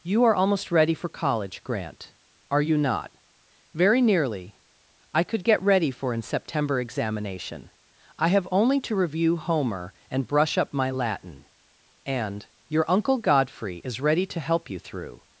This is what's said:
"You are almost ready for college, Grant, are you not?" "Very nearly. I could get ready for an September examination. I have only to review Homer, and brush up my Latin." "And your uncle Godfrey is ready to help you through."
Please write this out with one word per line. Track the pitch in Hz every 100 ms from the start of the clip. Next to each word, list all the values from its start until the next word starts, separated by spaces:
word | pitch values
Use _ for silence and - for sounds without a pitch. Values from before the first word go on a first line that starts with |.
"You | 170 208
are | 240
almost | 180 196 202 -
ready | 170 156
for | 160 170
college, | - 151 117 98 -
Grant, | - 110 82 - - _ _ _ _
are | 143
you | 151
not?" | 151 143 95 - _ _ _ _ _ _
"Very | 151 185 247
nearly. | 240 185 135 101 90 - _ _ _ _ _
I | 156
could | 175 220
get | 175 214
ready | 196 190 156
for | 127 131
an | 113
September | - 135 - 156 147 135
examination. | 120 - 113 107 104 92 - 78 - _ _ _ _ -
I | 165
have | 196 180
only | 185 240 277
to | -
review | 202 175 160 165 170
Homer, | 165 160 127 95 90 _ _
and | 135 117
brush | 147 156 -
up | 151
my | 139 131
Latin." | 131 120 101 95 67 - _ _ _ _ _
"And | - 131 107 101 - _ _
your | 156 156
uncle | 190 240 269
Godfrey | 202 143 131 - 104 87
is | 127 113
ready | 147 160
to | 190 170
help | 139 170 -
you | 90
through." | - 92 76 60 _ _